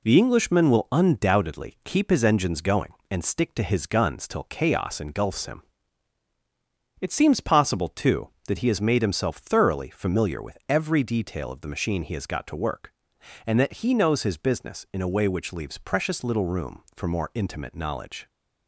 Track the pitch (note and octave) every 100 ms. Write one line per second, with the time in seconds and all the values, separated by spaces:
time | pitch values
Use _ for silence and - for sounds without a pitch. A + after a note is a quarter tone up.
0 | A2 C#3 B3+ A#3+ - F3 D#3+ A2+ - C#3+
1 | F#3 B2+ G2 G2+ D#2+ - A#1 _ - F#3+
2 | G3+ E3+ A2+ G#2+ F#2 D#2+ F2+ G2+ - -
3 | _ F#2 - - E3 - G#2 F#2+ - A2
4 | G2 A#1 - D2 - - E3+ G#2 - -
5 | D2+ D2 G2+ - - G#1 _ _ _ _
6 | _ _ _ _ _ _ _ _ _ _
7 | F3+ - D4+ C4 - D#3 C#3+ G2+ E2+ -
8 | C#3 D#2 - _ - F2+ B2 F#2+ G#2+ A#2+
9 | A2 - F2 - - A3 C#3 C#2+ C2+ -
10 | F#2+ G2+ G#2 A#1 A1 - - D3+ D#3 D#3
11 | A#2+ A#2 G2+ D#2 B1+ C2 D2+ C#2+ - G2
12 | D#2 D#2 - D#2 - D#2 A2 - - _
13 | _ _ - - - A2+ C#3 - A#3 B3
14 | E3 D3 G#2+ E2 C3 B2 - - - F#2+
15 | F#2 G2 G2+ F2+ - F2 D2 - - F#3+
16 | - E3+ A#2+ A2 F2+ F2+ C2 - _ -
17 | F2 E2+ D#2 - G2 - C2 E2 D#2 C2+
18 | G1+ - - _ _ _